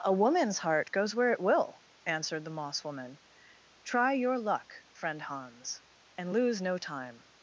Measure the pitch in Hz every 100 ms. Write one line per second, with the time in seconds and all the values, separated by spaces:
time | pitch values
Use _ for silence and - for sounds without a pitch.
0 | 196 190 208 349 247 190 165 156 - 190
1 | 208 220 247 226 185 311 - - - -
2 | - 160 156 156 156 156 147 139 151 139
3 | 127 143 - - - - - - - 247
4 | 254 277 247 254 214 160 - - - -
5 | 170 151 147 139 127 120 127 - - -
6 | - - 180 208 247 214 185 180 - 143
7 | 127 117 - -